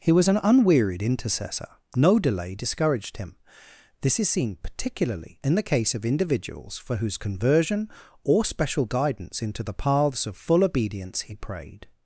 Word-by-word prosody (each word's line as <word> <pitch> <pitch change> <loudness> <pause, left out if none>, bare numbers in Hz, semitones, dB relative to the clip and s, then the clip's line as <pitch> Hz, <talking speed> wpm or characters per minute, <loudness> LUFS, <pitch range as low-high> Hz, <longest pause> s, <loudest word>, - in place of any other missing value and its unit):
He 165 - +3
was 180 +2 +6
an 195 +2 +4
unwearied 165 - +5
intercessor. 115 -2 -2 0.3
No 175 - +6
delay 95 - -2
discouraged 125 +2 -2
him. - - -11 0.6
This 135 - +2
is 215 - +2
seen 115 - -1
particularly - - -6
in 140 - +2
the 210 +4 -1
case 115 0 +2
of 115 - -7
individuals 140 +3 -3
for 125 - -5
whose 105 -4 -3
conversion 155 - +1 0.4
or 220 - +4
special 150 - -1
guidance 125 - -3
into 110 0 -5
the 105 -3 -8
paths 140 0 +1
of 105 -3 -8
full 170 - +3
obedience 105 - -2
he 105 - -14
prayed. 100 -7 -13
130 Hz, 160 wpm, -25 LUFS, 105-165 Hz, 0.6 s, was